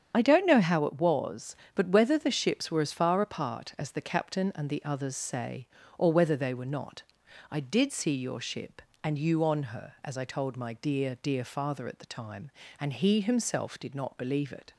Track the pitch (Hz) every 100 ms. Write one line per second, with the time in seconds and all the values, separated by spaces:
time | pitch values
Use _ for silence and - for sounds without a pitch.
0 | _ 220 240 320 392 262 165 170 147 131
1 | 170 143 - 110 - - - - 180 202
2 | 233 302 302 - 190 - - 160 147 -
3 | 170 185 208 - 135 117 - - 139 156
4 | - 175 - 190 190 - 147 147 147 139
5 | 139 135 - 127 120 120 120 _ - -
6 | 175 160 165 143 135 123 127 143 - -
7 | - _ _ - - 151 127 208 277 -
8 | 170 135 127 123 - - - - - _
9 | 156 147 160 160 160 151 131 110 - -
10 | - 131 127 151 135 127 120 113 151 139
11 | 135 127 147 131 120 - 143 139 123 -
12 | - - 110 107 139 - - - 147 120
13 | 190 214 196 247 - 135 107 - 127 135
14 | 135 - 127 143 139 - -